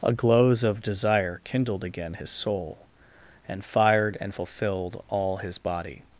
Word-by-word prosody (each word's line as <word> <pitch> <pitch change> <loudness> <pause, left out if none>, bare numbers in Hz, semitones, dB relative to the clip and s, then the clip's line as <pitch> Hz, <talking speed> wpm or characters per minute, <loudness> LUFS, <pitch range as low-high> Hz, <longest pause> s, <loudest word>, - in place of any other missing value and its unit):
A 115 - +3
glows 120 +1 +5
of 110 -1 +1
desire 100 -4 +1
kindled 125 -6 -2
again 85 -2 -8
his - - -3
soul - - -1 0.7
and 95 +2 -8
fired 110 -1 +4
and 100 +1 -7
fulfilled 90 0 -5
all 95 -1 -2
his 95 -2 -8
body. 85 -1 -7
100 Hz, 145 wpm, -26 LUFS, 90-110 Hz, 0.7 s, glows